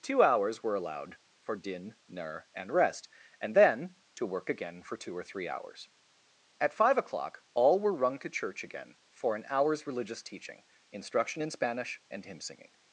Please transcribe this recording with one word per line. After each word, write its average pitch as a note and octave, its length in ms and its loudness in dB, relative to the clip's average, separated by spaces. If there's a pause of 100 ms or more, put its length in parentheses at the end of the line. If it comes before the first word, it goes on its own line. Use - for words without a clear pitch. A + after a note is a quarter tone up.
Two C4 220 6
hours A2+ 400 4
were G#2+ 120 0
allowed D#2+ 420 -6 (220)
for - 160 -4
din F#2+ 400 -8 (120)
ner E2 480 -8
and F#2+ 160 -8
rest; D3 360 2 (320)
and - 160 -6
then F3 400 6 (200)
to B2 100 -2
work F#2 240 -4
again F2 340 -6
for - 140 -8
two F#2+ 180 -10
or F2 80 -6
three F#2 240 -8
hours. - 420 -10 (720)
At D3 140 0
five B3 240 4
o'clock - 460 -6 (100)
all D3 260 6
were G#3 140 2
rung C3 260 2
to D#3+ 100 -10
church - 340 -6
again C#2 320 -12 (140)
for - 260 -2
an A2+ 140 -8
hour's D3 380 2
religious A#2+ 340 -6
teaching, - 420 -14 (280)
instruction A#2 520 -2
in D#3 100 -4
Spanish A#2+ 580 -4
and G#2+ 160 -12
hymn F2 160 -14
singing. - 300 -16 (220)